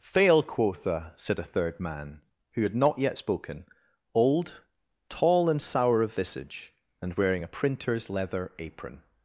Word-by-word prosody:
"Fail 185 -5 +5
quotha!" 90 - -3
said - - 0
a - - -6
third 85 0 -4
man, 75 -4 -9 0.3
who 115 - -1
had 105 +1 -2
not 140 +4 +3
yet 135 0 0
spoken, - - -4 0.5
old, 140 +9 +2 0.5
tall 170 0 +3
and 150 -2 0
sour 125 -5 +4
of 110 0 -3
visage 95 -1 -3 0.3
and 90 -1 -7
wearing 95 -3 0
a 85 - -9
printer's 120 -1 -2
leather 95 -1 -5
apron. 80 -1 -13
110 Hz, 150 wpm, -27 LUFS, 90-140 Hz, 0.5 s, Fail